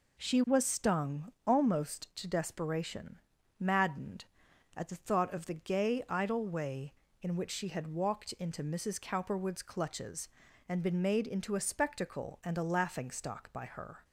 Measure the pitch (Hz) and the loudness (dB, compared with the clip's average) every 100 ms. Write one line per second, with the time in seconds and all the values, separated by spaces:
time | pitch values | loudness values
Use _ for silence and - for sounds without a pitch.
0 | _ _ - 254 240 269 - - 220 170 | _ _ 2 4 6 6 4 2 4 4
1 | 143 147 175 _ - 269 269 160 151 - | 2 -2 -6 _ 4 6 6 4 0 -6
2 | - - 180 175 160 - 156 160 165 - | -12 -10 -2 0 0 -4 0 0 -2 -8
3 | - - _ _ _ _ 185 190 190 143 | -12 -16 _ _ _ _ 2 4 4 0
4 | 139 - - _ _ _ _ - 170 175 | -10 -10 -16 _ _ _ _ -8 -8 -8
5 | - 196 180 170 165 165 - 190 214 247 | 0 2 2 -2 -6 -8 -2 2 2 0
6 | - 180 196 226 214 165 147 135 139 _ | 0 -2 0 0 0 -2 -2 -4 -8 _
7 | _ _ 180 175 - - 196 160 156 160 | _ _ -2 -2 -2 -4 -4 -4 -4 0
8 | 196 208 - - 180 160 147 170 214 190 | 0 0 -6 -6 -4 -2 -2 -2 -4 -6
9 | - 190 180 196 185 180 - - 156 - | -2 -4 0 -2 -2 -4 -8 -2 -2 -4
10 | - 160 - - - - - 180 175 180 | -8 -10 -12 -16 -20 -20 -4 0 2 4
11 | 185 220 220 190 196 196 - - 294 - | 4 4 2 -2 0 -2 -2 0 0 0
12 | - - - - 175 170 165 180 180 - | -4 -4 -8 -6 -4 -2 2 2 2 -2
13 | 127 - 139 110 - 131 123 - - - | -6 -6 -6 -8 -10 -10 -10 -10 -12 -14
14 | _ | _